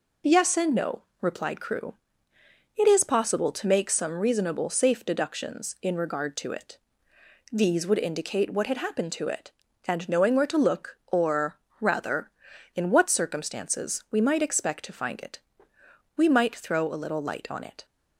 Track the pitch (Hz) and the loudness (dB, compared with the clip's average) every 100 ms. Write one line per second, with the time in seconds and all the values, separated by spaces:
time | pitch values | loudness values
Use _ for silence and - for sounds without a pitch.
0 | _ _ 285 349 349 339 339 220 - - | _ _ 4 4 4 2 2 0 0 -6
1 | _ _ 180 170 151 - - - - - | _ _ -4 -2 -6 -6 -6 -6 -6 -14
2 | _ _ _ _ _ _ _ - 415 392 | _ _ _ _ _ _ _ 2 6 6
3 | - 240 226 170 170 - 196 196 196 - | 4 2 2 0 0 -2 2 2 2 -2
4 | 165 170 214 226 175 147 170 - 262 233 | -2 0 0 2 0 -2 -2 2 2 2
5 | - 170 151 - - - - - 190 175 | -2 -2 -2 -4 -10 -8 -12 -6 -4 -4
6 | 165 139 147 143 - - - - _ _ | -4 -4 -4 -6 -8 -8 -10 -20 _ _
7 | _ _ - _ - 220 196 170 170 214 | _ _ -20 _ -8 2 2 2 2 0
8 | 175 165 - 196 202 196 214 254 359 - | 0 -4 -4 -2 0 -2 -2 -4 -4 -4
9 | 202 - 151 - - _ _ _ - 175 | -6 -6 -6 -8 -12 _ _ _ -4 -4
10 | 180 175 202 262 285 320 214 165 - - | 0 2 4 2 2 2 2 2 -8 -20
11 | _ 180 165 151 151 - _ _ 214 - | _ 2 2 0 -2 -6 _ _ 0 0
12 | - 143 - _ - - - - 175 262 | -2 -4 -6 _ -20 -20 -10 -4 4 4
13 | 349 - 165 151 - 120 - - - - | 4 0 -2 -4 -8 -10 -6 -6 -4 -8
14 | - 214 233 311 302 - - - - - | -2 0 2 2 0 0 -2 -6 -12 -8
15 | 123 - - - _ _ _ _ - _ | -8 -6 -14 -18 _ _ _ _ -20 _
16 | _ - 320 254 233 - - 160 160 156 | _ 2 4 6 4 -4 -4 -2 0 -4
17 | 151 156 147 - - - - - - _ | -4 -4 -4 -8 -8 -10 -10 -16 -20 _
18 | _ | _